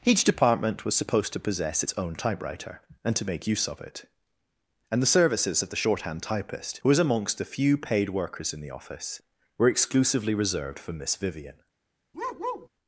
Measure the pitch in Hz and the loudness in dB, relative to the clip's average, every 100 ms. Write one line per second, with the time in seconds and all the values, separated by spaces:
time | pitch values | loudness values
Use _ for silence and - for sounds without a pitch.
0 | - 208 - - 123 117 110 101 110 - | 4 4 2 4 4 4 0 -2 -2 -2
1 | - 113 - 95 - 90 80 - - - | 2 2 2 -4 -4 -2 -2 -2 -4 -4
2 | 87 80 117 95 67 82 - 85 _ - | -6 -2 -4 -2 -6 -8 -12 -14 _ -6
3 | 117 113 101 82 - 107 - - - - | -2 -2 -2 -4 -2 -2 -2 -6 -12 -16
4 | - _ _ _ _ _ _ _ _ 117 | -18 _ _ _ _ _ _ _ _ 0
5 | 131 185 170 113 101 82 92 - 113 98 | 4 6 4 2 0 -2 -4 -2 2 2
6 | 82 80 - 107 - - - - 131 143 | 0 -8 -4 -4 -4 -10 -10 0 4 4
7 | 160 117 101 - - - 139 143 - 107 | 4 2 0 -6 -6 0 2 2 2 2
8 | 101 95 85 - 80 78 73 67 - - | 2 -2 -4 -6 -8 -8 -10 -12 -12 -12
9 | - - _ _ _ - 120 - - 135 | -10 -14 _ _ _ 4 4 4 2 4
10 | 131 131 107 104 101 87 69 71 - 82 | 4 2 0 0 0 0 -6 -10 -10 -8
11 | 71 - 95 78 69 - _ _ _ _ | -6 -4 -4 -6 -14 -18 _ _ _ _
12 | _ 294 508 - 453 480 247 _ | _ -10 -8 -6 -8 -8 -14 _